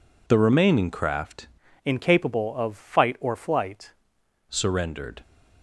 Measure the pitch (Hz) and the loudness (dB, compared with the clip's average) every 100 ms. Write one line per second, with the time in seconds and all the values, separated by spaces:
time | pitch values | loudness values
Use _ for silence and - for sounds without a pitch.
0 | _ _ _ 113 110 139 196 139 87 - | _ _ _ 4 6 4 4 2 0 -2
1 | 78 71 76 - - _ _ _ 139 131 | -4 -4 -8 -14 -20 _ _ _ -4 -2
2 | - 175 151 117 107 131 113 101 - - | 2 2 2 -4 -4 -4 -6 -6 -2 2
3 | 123 - 127 113 - 151 98 101 - _ | 2 0 -6 -6 -4 -4 -4 -12 -20 _
4 | _ _ _ _ _ - 101 92 85 71 | _ _ _ _ _ -4 -2 -2 -4 -8
5 | 65 - - _ _ _ | -12 -14 -20 _ _ _